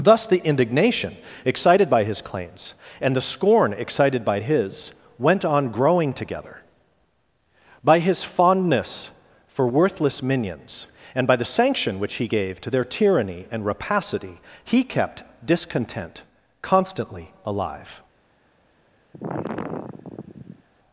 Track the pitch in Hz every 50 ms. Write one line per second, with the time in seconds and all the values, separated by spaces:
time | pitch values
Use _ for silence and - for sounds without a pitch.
0 | 135 185 226 226 - - 185 180 175 160 147 131 127 110 120 143 190 247 226 -
1 | - 92 - - - - - - - 131 127 - - 175 175 196 202 139 131 117
2 | 101 107 104 - - - - 95 90 85 - - - - - _ - - - -
3 | - 131 135 131 - - - - - 196 226 220 165 110 101 - 120 - - -
4 | 143 139 127 123 107 110 101 101 101 127 156 135 101 98 - - - - - _
5 | _ _ _ - 120 151 185 190 185 165 147 143 139 123 101 110 131 151 180 180
6 | 160 139 123 - 110 - 90 80 73 - - - - _ _ _ _ _ _ _
7 | _ _ _ _ _ _ _ _ _ _ _ _ _ _ - _ - 151 160 170
8 | 160 190 175 - - - - - 175 180 190 190 185 175 143 110 90 - - -
9 | - - - _ _ _ _ _ _ _ _ - 131 120 120 147 175 190 190 -
10 | 160 139 - - 131 127 135 131 113 95 82 71 - - - - - - _ _
11 | - - - 131 123 131 127 120 120 - - - 240 269 262 - - 120 101 95
12 | 101 98 - - 123 107 113 107 95 95 90 - - 120 120 127 123 127 - -
13 | 220 202 190 143 107 98 87 87 92 - 120 113 101 104 101 - - - 208 202
14 | - - - 101 - 92 87 - _ - - - _ - - 247 254 - - 139
15 | 101 - - - - - - _ - 117 170 175 - - - 143 113 - - 117
16 | 87 78 _ - - _ _ _ _ _ _ _ - - 190 190 185 - - -
17 | 110 - 104 90 82 - - _ _ 107 101 101 92 78 71 - - - - -
18 | _ _ _ _ _ _ _ _ _ _ _ _ _ _ _ _ _ _ _ _
19 | _ _ - - - - - - - - - - - - - - - - - -
20 | - - - - - - - - - - - - _ _ _ _ _ _